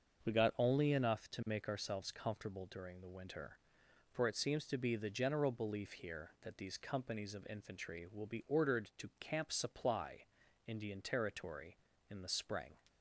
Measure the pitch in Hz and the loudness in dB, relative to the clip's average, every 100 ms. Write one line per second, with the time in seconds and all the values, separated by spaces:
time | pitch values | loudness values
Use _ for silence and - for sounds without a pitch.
0 | _ _ - 110 113 - 123 135 147 143 | _ _ 2 6 6 6 6 6 6 6
1 | 123 110 - - 110 107 - 101 - 98 | 4 2 -2 -4 -2 0 -2 -4 -2 -2
2 | - - 117 107 110 95 92 95 92 90 | -4 -4 -2 -2 -4 -6 -8 -8 -8 -10
3 | 92 92 92 82 71 - _ _ - - | -10 -8 -8 -8 -8 -12 _ _ -20 -20
4 | _ - 120 - 143 151 - 139 123 113 | _ 2 2 4 2 0 0 0 2 2
5 | 104 101 131 151 143 120 107 104 98 - | 0 2 2 4 2 2 0 0 -4 -8
6 | 85 80 78 - - - 95 - - 135 | -6 -6 -8 -10 -12 -6 -6 -6 -2 -2
7 | 123 110 104 101 95 104 - 92 - 85 | 0 -4 -4 -8 -6 -8 -8 -8 -6 -6
8 | 87 104 107 117 - 156 143 120 101 - | -8 -8 -4 -6 2 4 4 2 0 -10
9 | 104 _ - 156 156 - - - 131 107 | -12 _ -2 -2 0 -2 -2 2 2 4
10 | 71 - - _ - _ - 110 104 98 | 0 -8 -18 _ -20 _ -6 -4 -4 -4
11 | - 131 104 - 90 73 82 - _ _ | 0 2 2 -2 -6 -6 -10 -18 _ _
12 | _ 104 90 - - 98 65 80 - _ | _ -10 -4 -4 -2 -4 -4 -16 -20 _